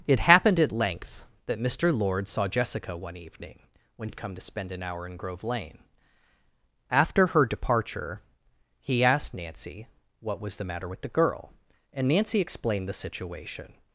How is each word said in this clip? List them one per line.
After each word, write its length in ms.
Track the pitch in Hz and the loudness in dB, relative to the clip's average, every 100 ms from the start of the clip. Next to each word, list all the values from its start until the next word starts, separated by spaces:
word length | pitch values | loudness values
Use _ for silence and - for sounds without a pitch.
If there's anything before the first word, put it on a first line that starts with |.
| - | 4
It 140 | 135 | 4
happened 380 | - 180 226 175 | 8 8 8 4
at 120 | 156 | 2
length 540 | 110 104 85 - - - _ | 2 0 -2 -10 -14 -20 _
that 140 | - 110 | -6 -2
Mister 340 | 123 - 175 | -2 2 2
Lord 340 | 131 98 92 98 | 2 2 0 -2
saw 200 | - 98 | -2 0
Jessica 500 | 123 120 107 - 87 | 0 0 -2 -6 -8
one 180 | 87 | -10
evening, 440 | 87 82 - 82 - _ _ _ - | -10 -14 -14 -16 -16 _ _ _ -10
when 120 | 110 | -10
had 100 | - | -8
come 180 | 104 | -8
to 80 | 92 | -6
spend 300 | - - 92 | -8 -8 -8
an 100 | 92 | -6
hour 240 | 90 87 90 | -6 -8 -8
in 120 | 90 | -8
Grove 260 | 92 90 | -8 -6
Lane. 360 | 110 120 78 - _ _ _ _ _ _ _ _ _ _ _ | -4 -4 -6 -16 _ _ _ _ _ _ _ _ _ _ _
After 380 | 127 160 - 185 | 2 4 4 4
her 180 | 160 123 | 4 4
departure, 760 | 107 - 117 - 95 78 95 _ _ _ _ _ _ | 0 0 0 0 -8 -8 -10 _ _ _ _ _ _
he 240 | - 127 | -2 4
asked 300 | 123 143 - | 4 4 0
Nancy 540 | 92 82 - - 85 117 _ _ _ | -6 -10 -8 -8 -10 -18 _ _ _
what 180 | 110 95 | -6 -4
was 160 | 104 - | -6 -6
the 80 | |
matter 240 | 95 87 90 | -6 -6 -8
with 140 | - | -8
the 80 | 120 | -4
girl, 420 | - 160 - - - _ _ _ | 2 2 0 -14 -20 _ _ _
and 160 | 135 131 | -2 2
Nancy 320 | 170 220 214 | 2 2 0
explained 480 | 170 - 117 101 95 | 0 -2 0 0 -2
the 60 | |
situation. 840 | - - - 90 85 76 - 73 - _ | -4 -4 -6 -8 -8 -10 -12 -14 -20 _